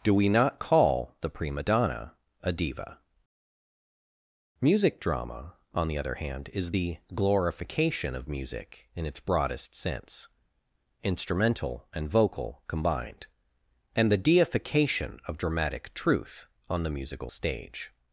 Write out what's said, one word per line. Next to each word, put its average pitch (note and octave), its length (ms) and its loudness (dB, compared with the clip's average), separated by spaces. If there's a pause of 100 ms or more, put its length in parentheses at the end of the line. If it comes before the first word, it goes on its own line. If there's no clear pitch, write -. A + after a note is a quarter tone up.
Do G#2 120 6
we G2+ 140 6
not A2+ 280 4
call C#2+ 640 2
the D#2+ 80 -4
prima D2 320 -4
donna E2 540 0 (280)
a F#2 120 -2
diva? - 460 -4 (1600)
Music G3 360 4
drama, B1 580 -6 (180)
on E2 160 0
the D2+ 80 -2
other C2+ 160 -4
hand, C#2 400 -8
is F2 180 -2
the F2 300 -2 (160)
glorification G2 1000 0
of C2+ 140 -8
music - 640 -6
in E2 120 -4
its D2 120 -8
broadest C#2+ 560 0
sense, - 520 0 (760)
instrumental F#2 920 0
and D#2 120 -4
vocal D#2 600 0
combined, D#2 580 -2 (680)
and A2 160 4
the G#2 80 4
deification D3 1080 2
of D#2 120 -6
dramatic D#2+ 560 -2
truth - 500 -2 (240)
on F2 140 -2
the D#2+ 80 -2
musical C#2 400 -4
stage. - 640 -6 (200)